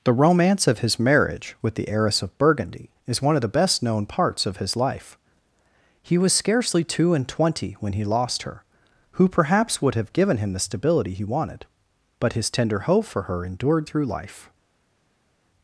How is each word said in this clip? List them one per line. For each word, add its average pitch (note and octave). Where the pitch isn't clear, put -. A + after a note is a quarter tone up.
The B2+
romance F3
of B2+
his A2+
marriage A#2+
with A2
the C#3
heiress G#2+
of G2
Burgundy C#3
is B2
one D3
of C3+
the A#2
best E3
known A2
parts C#3+
of F#2+
his G2
life. B2
He -
was F3+
scarcely G#3
two F3
and C3+
twenty D#3
when G2+
he G#2
lost A2+
her, -
who F#3
perhaps F#3
would C3+
have A2
given F3+
him G2+
the F#2
stability C3
he F#2+
wanted; A2
but A#2
his A2+
tender G#2+
hope G3+
for G2+
her F2+
endured C#3
through D3+
life. -